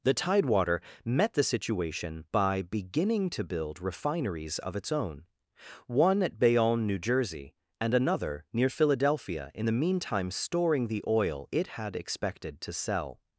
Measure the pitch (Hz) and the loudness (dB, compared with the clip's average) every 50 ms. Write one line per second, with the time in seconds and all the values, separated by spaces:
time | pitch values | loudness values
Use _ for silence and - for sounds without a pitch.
0 | _ 123 135 - - 180 196 208 170 131 107 98 90 85 85 87 - - - - | _ 2 0 2 0 2 2 2 4 4 4 4 4 4 2 0 0 -10 -20 -8
1 | - 117 123 143 196 226 _ 147 131 - - 107 - - 110 87 85 80 78 - | -4 -2 2 2 2 2 _ 0 0 2 0 -2 -2 -2 -2 0 -2 -4 -4 -6
2 | - 82 80 80 80 _ - 107 98 98 98 95 92 90 - 107 92 90 92 147 | -6 -6 -8 -10 -8 _ 0 2 2 2 2 0 -2 -2 -4 -6 -6 -2 -2 0
3 | 185 214 226 208 190 180 - - 95 85 92 82 80 76 78 - 87 92 87 - | 0 2 0 0 0 -2 -2 -4 -4 -4 -2 -4 -4 -4 -6 -4 -4 -6 -6 -2
4 | - 147 156 175 143 101 85 80 78 78 - - - 92 87 101 - - 151 151 | -4 -4 -2 0 -2 -2 -2 -4 -6 -6 -6 -6 -6 -4 -6 -6 -4 -2 -2 -2
5 | 117 85 76 71 80 _ _ _ _ _ _ _ - - - - _ - 120 127 | -2 -4 -6 -10 -16 _ _ _ _ _ _ _ -20 -20 -20 -20 _ -2 2 4
6 | 160 190 190 208 196 - - 107 127 120 120 117 113 113 117 117 113 104 98 92 | 4 4 4 2 0 -2 0 4 4 4 6 6 4 4 2 2 2 0 0 0
7 | 85 113 123 131 123 98 85 73 69 69 _ _ _ _ _ _ 113 113 117 123 | 0 0 2 2 0 -2 -6 -10 -12 -14 _ _ _ _ _ _ -2 2 2 2
8 | 127 156 185 156 90 76 73 76 - _ - 113 127 131 - - 156 147 143 120 | 2 2 0 0 -2 -4 -4 -6 -10 _ 0 0 0 0 4 4 4 4 4 4
9 | 135 143 151 147 - - 87 76 69 67 - - 110 113 113 120 151 180 190 180 | 4 2 2 0 -4 -6 -6 -6 -6 -8 -6 -2 0 0 2 2 2 2 0 0
10 | - - - 101 92 92 - - - - - 175 175 165 156 135 120 107 110 104 | -2 -2 -2 0 0 -2 -4 -6 -6 -2 0 0 2 2 2 2 0 0 -2 -2
11 | - - 110 110 104 85 73 69 69 _ - 151 - - - - 110 104 - 90 | 0 2 2 4 4 2 0 -4 -6 _ -2 -2 -2 -4 -6 -8 -8 -6 -6 -6
12 | - - - - - 95 - - - 80 76 - - - 85 - - - 104 90 | -8 -8 -6 -4 -4 -4 -4 -6 -10 -10 -10 -8 -10 -8 -8 -6 -4 -2 -2 -2
13 | 76 69 60 _ _ _ _ | -4 -6 -10 _ _ _ _